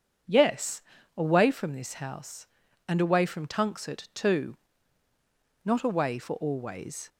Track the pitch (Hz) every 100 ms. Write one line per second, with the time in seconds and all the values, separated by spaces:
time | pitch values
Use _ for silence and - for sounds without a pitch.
0 | _ _ - 214 277 - - - _ -
1 | _ - 156 170 233 262 170 135 127 -
2 | 135 - - - - _ _ _ - 175
3 | 175 180 175 - 151 - 214 - - -
4 | - - 208 175 127 - _ _ _ _
5 | _ _ _ _ _ _ 196 240 254 170
6 | 139 123 - - 151 139 120 92 - -
7 | -